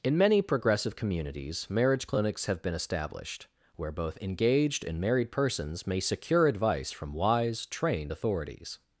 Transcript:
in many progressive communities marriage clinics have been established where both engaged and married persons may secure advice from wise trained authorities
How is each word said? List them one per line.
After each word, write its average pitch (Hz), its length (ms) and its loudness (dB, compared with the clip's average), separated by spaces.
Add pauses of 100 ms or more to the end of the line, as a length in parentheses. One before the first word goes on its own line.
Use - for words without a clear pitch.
in 139 140 4
many 202 240 6
progressive 113 540 2
communities 76 720 -2
marriage 127 380 2
clinics 107 400 -2
have 95 180 -2
been 92 100 0
established - 720 -6 (280)
where 78 160 -6
both 80 300 -4
engaged 123 640 2
and 82 160 -4
married 117 280 2
persons 85 560 -2
may 95 140 0
secure 160 480 2
advice 104 460 0
from 76 200 -8
wise 113 520 0
trained 80 480 -2
authorities - 680 -4 (220)